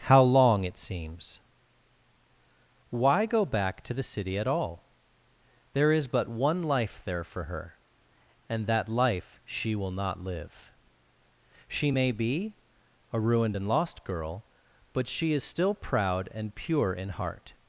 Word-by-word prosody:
How 135 0 +10
long 125 -5 +7
it 90 +3 -5
seems. 85 -3 -5 1.5
Why 135 - +4
go 225 -2 +3
back 100 - -1
to - - -4
the 135 +2 -3
city 95 -5 -3
at 105 - -1
all? 85 0 -1 0.9
There 150 +2 +5
is 155 -3 +3
but 125 -2 +1
one 145 +10 +1
life 135 -9 0
there 90 -3 -3
for 80 - -8
her, - - -9 0.7
and 110 -2 -2
that 110 -1 +1
life 115 -5 0
she 110 -1 -2
will 95 -2 -3
not 95 -1 -4
live. 90 -4 -9 1.0
She 145 - +1
may 130 -2 +3
be? 130 - -2 0.6
a 115 - -1
ruined 115 -2 +2
and 100 0 -3
lost 155 +9 0
girl, 85 +3 -6 0.5
but 130 -1 -1
she 155 +5 +1
is 145 - +1
still 185 +9 +1
proud 95 - -1
and 110 0 -7
pure 150 - +1
in 95 +2 -7
heart. 90 - -7
115 Hz, 150 wpm, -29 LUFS, 95-135 Hz, 1.5 s, How